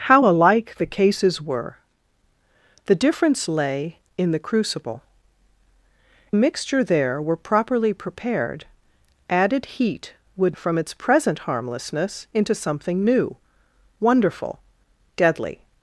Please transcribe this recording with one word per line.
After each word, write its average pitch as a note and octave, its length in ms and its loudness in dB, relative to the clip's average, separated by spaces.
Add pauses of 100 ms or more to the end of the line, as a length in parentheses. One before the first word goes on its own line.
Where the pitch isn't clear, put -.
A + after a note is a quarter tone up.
How C4+ 200 6
alike F#3+ 540 4
the E3 80 -2
cases F#3+ 560 0
were! C3+ 340 -8 (1080)
The G3 100 4
difference C#4+ 540 0
lay D3 480 -4 (180)
in F3+ 160 0
the D#3 80 -2
crucible. D#3 640 -4 (1300)
Mixture C4 480 0
there D3 400 0
were D#3+ 140 -2
properly A3 580 0
prepared, F3+ 720 -6 (640)
added G3+ 360 0
heat - 480 -4 (220)
would F3+ 220 0
from E3 220 -2
its - 160 -8
present A#3+ 500 0
harmlessness C3 880 -6
into G#3+ 220 0
something F3+ 500 -4
new, A3 320 0 (640)
wonderful, A3+ 600 0 (560)
deadly. D#3 460 0 (220)